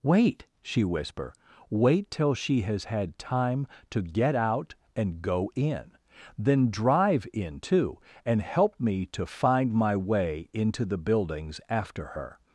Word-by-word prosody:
"Wait," 195 - +4
she 120 - 0
whisper. 85 -2 -4 0.4
"Wait 130 - +4
till 145 -3 +2
she 125 +2 +1
has 105 0 -3
had 100 -8 -4
time 125 +2 -1 0.2
to 110 - -1
get 115 - +1
out 110 -2 0 0.2
and 90 -7 -2
go 90 +2 -1
in; 145 +2 -2 0.5
then 130 +2 +4
drive 130 - +3
in, 85 -10 -6
too, - - +1 0.3
and 115 -2 +2
help 200 - +2
me 95 -6 0
to - - -6
find 130 -1 +2
my 110 -2 +3
way 95 -5 -1
into 110 +1 0
the 100 -3 -3
buildings 80 -6 -1
after - - -4
her." - - -10
110 Hz, 150 wpm, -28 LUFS, 95-130 Hz, 0.5 s, Wait